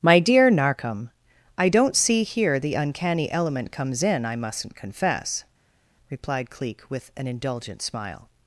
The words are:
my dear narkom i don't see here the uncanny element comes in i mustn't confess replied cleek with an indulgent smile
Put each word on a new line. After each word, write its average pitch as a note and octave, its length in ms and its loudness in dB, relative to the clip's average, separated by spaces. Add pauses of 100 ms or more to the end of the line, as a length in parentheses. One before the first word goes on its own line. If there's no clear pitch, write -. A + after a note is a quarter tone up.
my E3+ 160 8
dear B3+ 300 6
narkom C3 640 0 (460)
i F#3 100 2
don't A3+ 260 4
see A3+ 300 2
here F#3 340 0
the C#3+ 160 -4
uncanny D3+ 560 -2
element D3 400 -4
comes C3 320 -4
in F3 220 0
i A#2 100 -6
mustn't A2+ 400 -8
confess - 680 -4 (680)
replied C3 400 -6
cleek A#2+ 380 -8
with C3 260 -10
an C3 140 -8
indulgent A#2+ 520 -8
smile G#2 480 -10 (180)